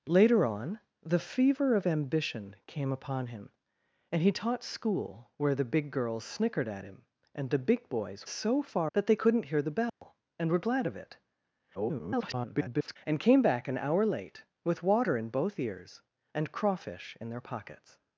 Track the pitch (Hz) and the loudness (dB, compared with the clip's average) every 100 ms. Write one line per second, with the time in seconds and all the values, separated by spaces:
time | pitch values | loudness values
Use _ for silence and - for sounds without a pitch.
0 | - 180 226 233 127 104 127 220 _ _ | 4 6 8 6 4 0 -6 -8 _ _
1 | 165 170 - - 262 269 277 220 180 156 | 0 0 0 2 2 4 2 4 2 0
2 | 135 156 151 113 98 101 - 156 135 131 | 0 -2 -2 -8 -10 -16 -12 -4 -2 -4
3 | - 135 123 113 101 _ _ _ _ _ | -4 -4 -4 -8 -14 _ _ _ _ _
4 | _ 170 185 190 220 247 - - 220 175 | _ 2 2 2 -4 -4 -6 -6 -2 -2
5 | 98 98 - _ 147 135 123 156 147 135 | -4 -10 -20 _ 0 0 2 0 0 -4
6 | 117 113 - - 226 175 110 98 98 92 | -2 -4 -8 -2 0 0 -4 -6 -12 -16
7 | _ _ _ - 135 143 123 240 - 117 | _ _ _ -8 0 0 2 0 0 -4
8 | 98 101 - - 214 269 277 185 156 202 | -4 -8 -12 -4 0 0 0 -2 0 0
9 | 202 214 226 233 135 151 143 151 240 _ | 2 4 6 4 0 0 0 -2 -4 _
10 | - _ _ - 165 175 220 240 165 95 | -20 _ _ -4 0 2 2 0 -2 -6
11 | - - _ _ _ _ _ 92 113 135 | -16 -20 _ _ _ _ _ -4 -4 -2
12 | - 247 - 127 120 127 135 135 - - | -2 -4 -2 -6 -2 -4 -2 -4 -4 -10
13 | - 156 220 269 226 123 - 127 139 170 | -4 2 6 6 6 2 -2 -4 0 0
14 | 214 135 90 - _ _ 165 170 180 214 | 0 -2 -6 -18 _ _ -4 0 2 2
15 | 233 123 113 131 185 - 120 90 90 - | 2 0 -2 -2 -2 -2 -6 -6 -14 -20
16 | _ _ _ 143 156 - 214 185 - 90 | _ _ _ -4 -4 0 0 0 -6 -12
17 | - - 113 120 - 117 - - _ _ | -14 -12 -8 -8 -8 -10 -10 -20 _ _
18 | _ | _